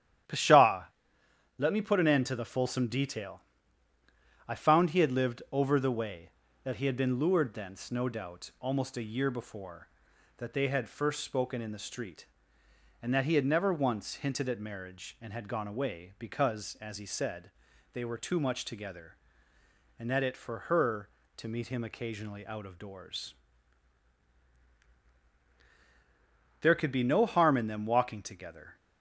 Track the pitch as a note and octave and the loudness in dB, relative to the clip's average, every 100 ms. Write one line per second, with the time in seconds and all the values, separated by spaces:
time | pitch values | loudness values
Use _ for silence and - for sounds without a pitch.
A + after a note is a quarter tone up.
0 | _ _ - C#3 - D3 A#2 F#2 E2 _ | _ _ -8 -4 10 10 10 6 -10 _
1 | _ _ _ _ _ - D3 G#3 G#3 G3 | _ _ _ _ _ -2 0 0 2 4
2 | D#3+ C#3+ B2 A#2+ A#2 C3 B2+ - A#2+ B2+ | 6 4 2 -4 -4 -2 -2 0 -2 0
3 | C#3 A2 G2 F2+ _ _ _ _ _ _ | -2 -4 -10 -12 _ _ _ _ _ _
4 | _ _ _ _ - A#2+ - D#3 F3 F3 | _ _ _ _ -8 0 6 6 6 4
5 | D3+ B2+ B2+ A#2+ - C#3 C3+ C#3+ C3 A#2 | 4 4 0 -2 -4 0 4 4 2 0
6 | A2 F2 F2 _ _ _ C3+ A2+ C#3 B2+ | -4 -8 -16 _ _ _ -8 -4 -2 0
7 | C3 B2 D#3+ F3+ C3 G#2 F#2+ F#2+ - A#2+ | 0 0 2 2 0 -4 -10 -12 -8 -4
8 | B2+ A2 F2+ F2 - _ B2+ C#3 B2+ B2 | -4 -4 -8 -12 -18 _ -4 -2 -2 -6
9 | A2 A#2 C#3 A#2+ - G#2+ F#2 E2+ - _ | -6 -2 -2 -2 -8 -12 -12 -14 -20 _
10 | _ _ _ - A#2+ D3 C#3 C3+ A2+ - | _ _ _ -12 -6 -2 0 -2 -4 -2
11 | D3 C#3+ - C3 B2+ B2 A2+ G#2 - - | -2 -2 -4 -2 -2 -4 -6 -8 -10 -8
12 | G#2 - - _ _ _ _ _ _ _ | -10 -10 -20 _ _ _ _ _ _ _
13 | A#2+ C3+ C3+ D#3+ C3+ D#3+ G3 D#3+ C3+ A2 | 0 0 4 2 4 2 2 2 0 0
14 | - - C#3 B2+ B2+ A2+ G#2+ G2 F#2 F#2 | -6 -6 -4 -2 -2 -4 -6 -8 -10 -14
15 | - - A2+ A2+ G2+ A#2 G#2 G#2+ C3+ E2+ | -16 -14 -10 -10 -6 -6 -4 -4 -4 -4
16 | F2+ - A2+ - C3+ G#2+ G2 - G#2+ G#2 | -14 -12 -10 0 0 0 -10 -12 -10 -10
17 | G2+ - C3 F2 F2 _ _ _ _ B2+ | -10 -4 -4 -6 -14 _ _ _ _ -8
18 | A#2+ A#2 - F3+ C3+ B2 - G#2 G2+ E2+ | -6 -6 -2 0 0 -2 -8 -10 -10 -12
19 | E2 - _ _ _ _ _ _ _ - | -18 -20 _ _ _ _ _ _ _ -10
20 | A#2 C3+ C3 - - A2+ - E3+ B2+ G#2+ | 0 0 0 -4 -10 -10 0 2 2 0
21 | G2+ _ _ - A2+ A#2 A#2 B2+ A2 - | -10 _ _ -12 -6 -6 -4 -4 -6 -8
22 | A#2 G#2 G#2+ G2+ G2+ A2 G2 F2+ G#2 F#2+ | -8 -6 -8 -10 -10 -10 -10 -12 -14 -14
23 | F2 - - - _ _ _ _ _ _ | -12 -12 -12 -18 _ _ _ _ _ _
24 | _ _ _ _ _ _ _ _ _ _ | _ _ _ _ _ _ _ _ _ _
25 | _ _ _ _ _ _ _ _ _ _ | _ _ _ _ _ _ _ _ _ _
26 | _ _ _ _ _ _ D3+ E3+ D3 C3 | _ _ _ _ _ _ 4 4 2 2
27 | A#2+ E3+ A#3 F3 D#3+ C3 A2 G#2+ G#2+ A#2+ | 4 4 4 6 6 4 0 -4 2 2
28 | B2 G#2+ - F2+ F2+ D#2+ D#2 - _ _ | 2 -6 -12 -12 -14 -14 -20 -20 _ _